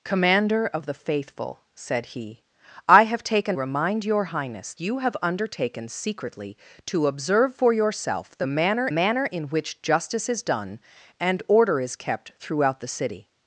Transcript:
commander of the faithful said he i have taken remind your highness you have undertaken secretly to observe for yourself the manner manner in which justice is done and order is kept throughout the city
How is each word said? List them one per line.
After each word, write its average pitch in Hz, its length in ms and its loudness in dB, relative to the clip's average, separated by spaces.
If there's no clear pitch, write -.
commander 202 640 2
of 143 200 -4
the 143 60 -4
faithful 139 680 -6
said 120 320 -4
he 113 360 -12
i 196 140 12
have 226 200 -2
taken 208 340 0
remind 156 520 -2
your 208 200 0
highness 135 540 -8
you 214 200 -4
have 254 220 -2
undertaken 170 680 -4
secretly 104 680 -8
to 156 220 0
observe 185 480 0
for 233 180 4
yourself 208 640 -2
the 135 100 -2
manner 190 400 0
manner 202 380 2
in 156 220 -6
which 156 340 -4
justice 170 460 0
is 233 140 -4
done 104 380 -4
and 180 260 0
order 208 340 4
is 127 160 -6
kept - 420 -6
throughout 143 420 0
the 123 60 -8
city 104 420 -6